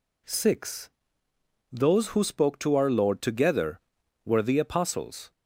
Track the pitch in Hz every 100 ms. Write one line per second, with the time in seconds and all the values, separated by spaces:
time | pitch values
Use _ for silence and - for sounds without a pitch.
0 | _ _ - - 220 - - - - _
1 | _ _ _ _ _ _ _ 120 139 196
2 | 220 208 202 - 143 - 151 139 139 113
3 | 101 98 - 113 156 131 78 - _ _
4 | _ _ - 113 107 139 151 175 175 -
5 | 58 - - _